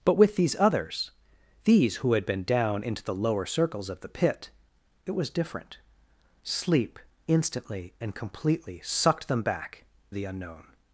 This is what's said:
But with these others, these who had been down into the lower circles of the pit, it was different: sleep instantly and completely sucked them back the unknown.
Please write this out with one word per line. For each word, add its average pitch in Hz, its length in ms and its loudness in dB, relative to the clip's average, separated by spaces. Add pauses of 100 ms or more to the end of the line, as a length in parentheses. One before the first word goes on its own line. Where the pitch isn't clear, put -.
But 175 140 4
with 202 180 8
these 175 240 2
others, 165 520 0 (520)
these 190 340 4
who 123 160 0
had 107 120 2
been 95 180 -4
down 107 400 0
into 113 200 -6
the 98 120 -4
lower 101 300 0
circles 104 440 -2
of 90 120 -10
the - 80 -14
pit, - 400 -2 (560)
it - 60 -6
was 165 180 -4
different: - 480 -8 (680)
sleep - 560 0 (280)
instantly 113 760 -2
and 110 140 -6
completely 110 680 -4
sucked - 440 0
them 120 140 0
back 101 440 -6 (260)
the 101 120 -6
unknown. 90 400 -10 (300)